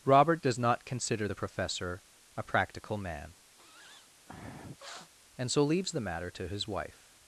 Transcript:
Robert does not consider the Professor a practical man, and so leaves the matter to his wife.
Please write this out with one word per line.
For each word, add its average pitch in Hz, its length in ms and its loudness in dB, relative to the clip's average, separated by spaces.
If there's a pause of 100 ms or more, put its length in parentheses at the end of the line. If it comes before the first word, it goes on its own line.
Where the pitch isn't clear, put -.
Robert 147 380 8
does 123 160 2
not 120 260 2
consider 110 460 -2
the 95 80 -2
Professor 90 680 -4 (340)
a 107 60 -6
practical 104 560 -2
man, 80 340 -8 (2000)
and 123 140 -4
so 147 140 6
leaves 175 260 0
the 156 80 -4
matter 87 320 -4
to 92 160 -8
his 101 220 -6
wife. - 460 -8 (120)